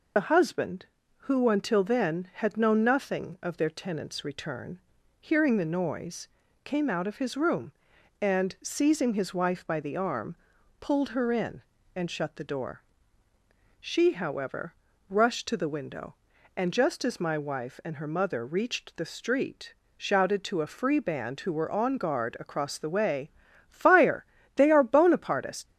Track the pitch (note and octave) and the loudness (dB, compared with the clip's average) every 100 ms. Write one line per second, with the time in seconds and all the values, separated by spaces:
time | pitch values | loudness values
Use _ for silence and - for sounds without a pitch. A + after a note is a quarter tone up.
0 | _ G#3 - D#4+ D#4+ - G2 F#3 - _ | _ -2 4 4 4 -2 -6 -8 -14 _
1 | _ _ - C4+ A#3+ G3+ - G#3 F#3+ B3 | _ _ -2 2 4 2 2 0 2 0
2 | F3+ E3+ F3+ - A3 G#3+ A3+ A3 A3+ C4+ | 0 -2 -8 -4 -4 0 2 4 4 0
3 | - D#3+ - D#3+ F3 D#3+ D#3+ - G3 D#3 | -2 -8 -8 -8 -8 -2 -4 -2 -8 -8
4 | - - D3 - D#3+ A#2+ A2 F3+ _ _ | -8 -10 -10 -10 -10 -10 -10 -14 _ _
5 | _ _ - D#4 D4+ A3 D#3+ F3 E3+ G#2 | _ _ 0 2 4 2 0 -2 -2 -4
6 | E3+ - - _ _ _ - D4 C#4+ F3 | -10 -12 -18 _ _ _ -6 -2 0 0
7 | F#3+ - B3+ C4+ E4 G3 B2 _ _ _ | -4 -4 -6 0 0 0 -6 _ _ _
8 | _ _ G#3 F#3 F#3+ - - - D4 D#4 | _ _ 0 2 0 -4 -12 0 2 4
9 | B3 G#3 F#3 F#3 F3+ F3+ - D#3+ D3 D3 | 2 0 -2 0 0 -2 -4 -4 -4 -4
10 | F#3+ B2+ A2+ - _ _ _ _ - C#4+ | -2 -4 -6 -12 _ _ _ _ -2 0
11 | C#4 A#3 A#3+ A#3 C#3 C3 _ _ _ - | 0 -2 -2 -2 -4 -8 _ _ _ -8
12 | F3 - D#3 - D3 C#3 A#2+ - _ _ | -6 -4 -6 -8 -8 -6 -6 -10 _ _
13 | _ _ _ _ _ _ _ _ - - | _ _ _ _ _ _ _ _ -6 2
14 | F4 A3 D#3+ C#3 C3+ - E3+ _ _ _ | 2 0 -6 -6 -6 -8 -10 _ _ _
15 | _ G3 A#3 - - F#3 E3 D3+ C3 - | _ 2 2 2 -6 -4 -4 -6 -8 -12
16 | - - _ _ _ - F3+ G3+ D4 - | -14 -18 _ _ _ -4 0 2 2 2
17 | B3+ - E3+ D#3 D3 C3+ B2 - E3+ C#3+ | -4 -2 -2 -2 -2 -6 -6 -10 -12 -8
18 | D3+ E3 F#3+ B2+ A#2+ F3 A#3+ - - - | -6 -2 -2 -2 -2 -2 -2 -6 -10 -10
19 | D#3+ - - C4 F#3+ - - _ _ _ | -10 -6 -2 0 -2 -6 -18 _ _ _
20 | - G3 F#3+ G3+ - F3+ D3+ - B3+ D4 | 0 2 4 0 -2 -4 -4 -4 0 0
21 | F#3 D3 A2+ C3+ G3+ D#3 D#3+ G3 B3 C4+ | 0 -4 -6 -6 -4 -2 -2 -2 -2 -2
22 | F3 C3+ A#2 - D3+ D#3 C#3 - D#3 F#3+ | -2 -2 -2 -6 -8 -6 -6 -6 -4 0
23 | G#3+ C#3+ C#3+ _ _ - _ - D4+ F4+ | 0 -2 -6 _ _ -20 _ 2 8 8
24 | A3 - _ _ _ - D4 D4+ B3+ C#4+ | 8 2 _ _ _ 4 8 8 8 6
25 | F4 D4 - C#3 A2+ - - | 6 4 2 -2 -2 -10 -16